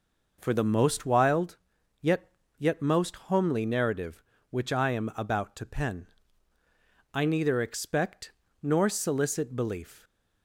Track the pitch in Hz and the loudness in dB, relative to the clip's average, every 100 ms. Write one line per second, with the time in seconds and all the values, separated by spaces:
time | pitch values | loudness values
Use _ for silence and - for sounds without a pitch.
0 | _ _ _ _ - 117 107 110 143 - | _ _ _ _ -2 0 2 4 2 0
1 | 127 120 135 156 175 - _ _ _ _ | 2 4 4 2 -2 -10 _ _ _ _
2 | 147 170 _ _ _ _ 147 160 143 160 | 0 0 _ _ _ _ -2 0 2 2
3 | 180 - - 190 180 120 110 120 120 95 | 0 -8 -2 0 2 0 0 0 0 -2
4 | 85 - _ _ _ 127 127 131 131 120 | -6 -12 _ _ _ -6 -2 0 0 0
5 | 110 - 107 107 98 - - - 143 90 | -4 -6 -2 -2 -2 -10 -8 -4 -4 -6
6 | 90 _ _ _ _ _ _ _ _ _ | -14 _ _ _ _ _ _ _ _ _
7 | _ 135 151 160 147 123 117 - - 147 | _ -2 0 2 2 0 -2 -6 -4 -2
8 | 170 - - _ _ _ 143 156 202 - | -2 -6 -20 _ _ _ 0 2 2 0
9 | - 139 143 - 135 123 117 92 80 - | -2 0 -2 -2 -4 -2 -4 -4 -10 -20
10 | _ _ _ _ | _ _ _ _